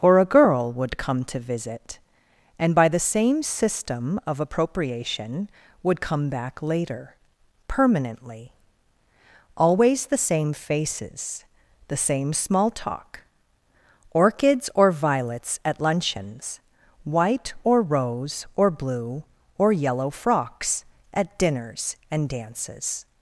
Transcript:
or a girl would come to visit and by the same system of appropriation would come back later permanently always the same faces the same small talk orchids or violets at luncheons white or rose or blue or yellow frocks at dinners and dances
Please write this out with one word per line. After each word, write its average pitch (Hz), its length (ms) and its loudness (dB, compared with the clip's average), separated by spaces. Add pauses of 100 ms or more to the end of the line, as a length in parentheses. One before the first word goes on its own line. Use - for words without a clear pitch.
or 185 180 8
a 190 60 6
girl 160 460 4
would 127 260 -4
come 131 280 -2
to - 140 -8
visit 117 600 -8 (580)
and 165 160 2
by 165 140 6
the 165 120 2
same 254 440 0
system 139 800 -4
of 143 140 -4
appropriation 143 1080 -4 (360)
would 185 180 0
come 147 300 -2
back 131 320 -8
later 156 540 -4 (520)
permanently 127 840 0 (1040)
always 220 480 4
the - 180 0
same 151 300 0
faces - 920 -6 (440)
the 143 100 -4
same 143 340 0
small 196 380 0
talk - 500 -10 (920)
orchids 247 640 4
or 196 160 6
violets 135 760 -2
at 151 160 -2
luncheons 147 800 -4 (420)
white 170 520 0 (100)
or 240 180 4
rose 135 720 -2
or 196 160 4
blue 131 540 -6 (340)
or 208 140 4
yellow 139 400 0
frocks - 720 -2 (280)
at - 280 -4
dinners 127 560 -2 (120)
and 151 200 -2
dances - 800 -10 (140)